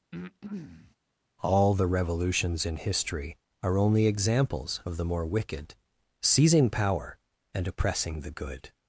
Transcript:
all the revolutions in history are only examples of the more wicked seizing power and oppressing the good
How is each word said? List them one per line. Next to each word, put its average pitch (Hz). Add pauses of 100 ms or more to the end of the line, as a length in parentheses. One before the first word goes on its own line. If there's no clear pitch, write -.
(1400)
all 98
the 95
revolutions 87
in 82
history 78 (240)
are 95
only 107
examples 107
of 85
the 85
more 85
wicked 80 (480)
seizing 156
power 98 (360)
and 92
oppressing 85
the 71
good 67 (160)